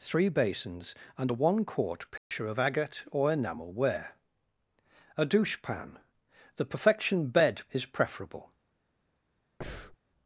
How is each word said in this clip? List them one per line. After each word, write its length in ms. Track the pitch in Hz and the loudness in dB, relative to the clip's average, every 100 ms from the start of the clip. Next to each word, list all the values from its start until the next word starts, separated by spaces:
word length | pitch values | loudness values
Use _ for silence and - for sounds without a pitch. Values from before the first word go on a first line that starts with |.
Three 280 | - 160 196 | 0 2 4
Basins 640 | 151 110 90 - 87 - - - | 4 2 0 -8 -10 -12 -16 -16
and 140 | - 131 | -4 -2
a 60 | |
one 320 | 120 151 214 | 2 2 2
quart 440 | 208 - 98 87 - | 0 -2 -2 -4 -10
Pitcher 340 | - _ - 110 | -16 _ -6 -4
of 100 | 110 | 0
agate 460 | 135 139 147 - - | 0 0 -4 -8 -6
or 220 | 143 143 | 0 2
enamel 400 | 156 107 80 85 | 2 -2 -4 -8
ware. 420 | 95 131 82 78 - _ _ _ _ _ _ _ - _ - | 0 0 0 -8 -18 _ _ _ _ _ _ _ -20 _ -2
A 80 | |
Douche 360 | 151 208 208 - | 4 4 4 -2
Pan; 380 | - 95 69 - _ _ _ - - | -6 -6 -8 -18 _ _ _ -20 -20
the 100 | - | -8
"perfection 680 | 139 139 214 214 - 185 139 | -6 4 4 4 0 0 4
Bed" 320 | 170 151 101 - | 6 4 2 -6
Is 140 | 131 | -6
preferable. 680 | - - 123 - 98 - - _ _ _ _ _ _ _ _ _ _ _ - - - - _ _ | -6 0 0 0 -12 -12 -16 _ _ _ _ _ _ _ _ _ _ _ -12 -12 -16 -20 _ _